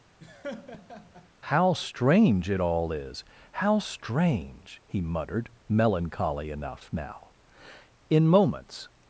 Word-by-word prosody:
"How 180 0 +4
strange 130 - +3
it 95 -2 -1
all 85 -2 -1
is! 70 -4 -9 0.3
how 210 +2 +1
strange!" 120 - -3
he 100 - -5
muttered, 85 +7 -5 0.2
melancholy 85 -8 0
enough 75 -1 -11
now. - - -9 0.8
In 160 0 +5
moments 205 - +2
105 Hz, 90 wpm, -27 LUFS, -, 0.8 s, In